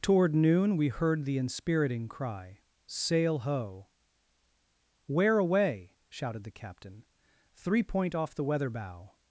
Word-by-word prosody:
Toward 185 -5 +5
noon 170 +6 +4
we 150 -1 +2
heard 160 +3 0
the 140 0 -2
inspiriting 130 -2 -1
cry, 100 -7 -10 0.3
"Sail 165 -2 +1
ho!" 115 -8 -5 1.2
"Where 195 +10 +3
away?" 180 - +1
shouted 115 -6 -8
the 110 - -13
captain. 95 +4 -17 0.5
"Three 220 +6 +1
point 185 -4 -2
off 160 -2 -3
the 150 - -4
weather 145 -2 -1
bow!" 95 -4 -11
145 Hz, 130 wpm, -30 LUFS, 115-170 Hz, 1.2 s, Toward